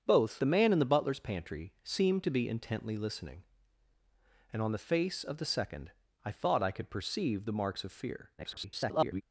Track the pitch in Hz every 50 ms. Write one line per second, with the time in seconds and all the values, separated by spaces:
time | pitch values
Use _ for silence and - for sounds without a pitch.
0 | _ - 214 151 113 113 - - 135 135 160 196 226 226 196 165 143 123 147 147
1 | - 143 135 - - - 101 87 87 - 82 76 80 92 _ _ _ - - -
2 | 190 185 190 190 - 170 135 127 120 104 113 117 - - 113 110 - 110 107 107
3 | 104 104 - - 87 71 67 85 - _ _ _ _ _ _ _ _ _ _ _
4 | _ _ _ _ _ _ _ _ _ _ - 110 110 110 107 107 - - 170 165
5 | 170 190 - - - - 151 151 160 - - 127 104 - - 73 71 80 _ _
6 | _ _ _ _ _ 107 104 - - 175 170 120 98 95 - - - _ - 101
7 | - - - 220 196 135 107 98 104 113 107 107 101 98 95 - - 95 - -
8 | - 120 - - - _ _ - - - - - - 98 - - - 110 - 151
9 | 160 - - 95 _ _